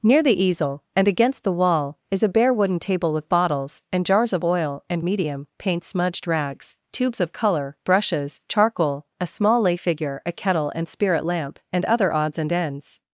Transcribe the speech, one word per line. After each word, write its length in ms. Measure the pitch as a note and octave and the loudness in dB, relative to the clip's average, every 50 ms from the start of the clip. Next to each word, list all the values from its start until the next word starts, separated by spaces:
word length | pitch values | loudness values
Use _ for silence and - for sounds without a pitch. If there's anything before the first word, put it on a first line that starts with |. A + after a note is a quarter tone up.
| - | 6
Near 200 | G#3+ C4 D#4 D4+ | 6 4 6 6
the 200 | D4 G#3 - G3+ | 4 2 4 2
easel 400 | F#3 F3 - D#3 C#3 C#3 C#3+ _ _ _ | 0 2 0 -2 -4 -4 -8 _ _ _
and 120 | F#3+ F#3+ | 2 2
against 360 | G3+ F3+ - A3+ B3+ C4+ - _ | 2 4 4 2 2 0 -2 _
the 80 | G3+ | -2
wall 480 | F3+ E3+ F3+ F3+ E3+ D#3 D3 C#3 D3 _ _ _ | 0 2 2 2 2 2 0 -4 -8 _ _ _
is 140 | G3 F#3 A3 | 0 0 0
a 60 | G3+ | 2
bare 220 | F3+ A3 A#3+ C4 | 2 2 4 4
wooden 280 | B3+ G#3+ G3+ F#3+ F#3 E3 | 2 2 2 0 0 -2
table 340 | - - F#3+ F3 F3 D#3+ D3+ | -2 -2 -2 0 0 0 -2
with 160 | D#3 - _ | -2 -2 _
bottles 540 | F3+ F3 F3+ E3+ D3+ C#3 C3+ D3 - - _ _ | 2 2 2 2 0 -2 -4 -8 -10 -16 _ _
and 120 | - F3+ F3+ | -4 -2 2
jars 300 | - F#3+ G#3 A#3+ A3+ A3 | 2 2 2 2 2 -2
of 100 | E3+ E3+ | 0 0
oil 400 | E3+ F3+ F3+ D#3+ D3 C#3+ C#3+ _ _ | 0 0 0 0 -2 -4 -8 _ _
and 160 | F3+ E3+ D#3+ | -6 -4 -2
medium, 440 | F3 G3+ G3+ D#3+ D3+ C#3+ C#3 D3 _ _ | -2 -2 -2 -2 -4 -4 -8 -10 _ _
paint 260 | _ - G3+ F3 E3+ - | _ -4 -2 -2 -2 -4
smudged 420 | - - F3+ F3+ F3+ F3 - - | -4 -2 -2 -2 -2 -2 -4 -4
rags, 520 | F3 E3 D#3+ D3 C#3 C3+ - - - - _ _ _ - | -2 -2 -2 -2 -4 -6 -10 -14 -16 -16 _ _ _ -4
tubes 260 | - B3 C4 A#3 - | -2 -2 -2 0 -2
of 140 | F#3 D#3+ - | -4 -4 -2
color, 420 | - A3+ G#3 F3+ D3+ C#3 C#3 C#3+ _ _ | -2 0 0 0 0 -2 -6 -10 _ _
brushes, 540 | - F3+ G3+ G#3 - F3 D3+ C#3+ C#3+ - - _ | 2 2 2 2 0 -2 -2 -4 -6 -8 -12 _
charcoal, 600 | _ - G#3+ G#3 A3+ _ - E3 D3 C#3 C#3+ - _ _ _ | _ 2 2 2 2 _ 0 -2 0 -2 -6 -10 _ _ _
a 80 | F3+ | -8
small 340 | - - - G3+ G#3 A#3 A#3+ | -6 -2 0 2 2 2 4
lay 140 | A3 F3+ F3 | 2 2 0
figure, 460 | F3 - F3+ E3 D#3 D3+ C#3+ C#3 C3+ _ | 0 0 -2 -2 0 -2 -4 -4 -4 _
a 60 | F3 | -8
kettle 400 | E3+ - - G3+ F3+ D#3+ D3+ C#3+ - | -8 -4 -2 0 0 0 0 -2 -4
and 140 | E3 E3+ | -6 -6
spirit 380 | - - _ G3+ F#3+ F3 D3+ C#3 | -6 -2 _ 0 2 2 0 0
lamp, 340 | E3 F3 E3+ D3 C#3 - - _ _ - | -2 -2 -2 -4 -6 -10 -16 _ _ -2
and 120 | F3+ F3 | -2 0
other 280 | - A3 A#3 - F3 - | 0 2 2 2 2 2
odds 260 | D#3 D3+ D#3 - - | 0 0 -2 -2 -2
and 140 | D#3 D#3 E3+ | -2 0 0
ends. 480 | F3 F3 D3 C#3 C#3+ - - - - _ _ _ | 0 -2 -4 -6 -8 -12 -16 -20 -20 _ _ _